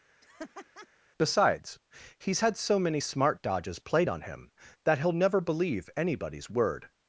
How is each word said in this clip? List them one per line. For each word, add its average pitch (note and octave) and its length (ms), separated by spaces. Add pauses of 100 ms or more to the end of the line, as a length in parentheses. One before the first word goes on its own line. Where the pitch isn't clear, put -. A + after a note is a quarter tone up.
(1160)
"Besides, D3+ 640 (400)
he's F#3+ 220
had A3 180
so - 220
many D#3+ 240
smart C#3 420
dodges F#2 380
played D#3 280
on E2+ 140
him, B1+ 300 (340)
that D#3 140
he'll F3 120
never F#3 280
believe D#3+ 560
anybody's F2+ 560
word. G2 380 (180)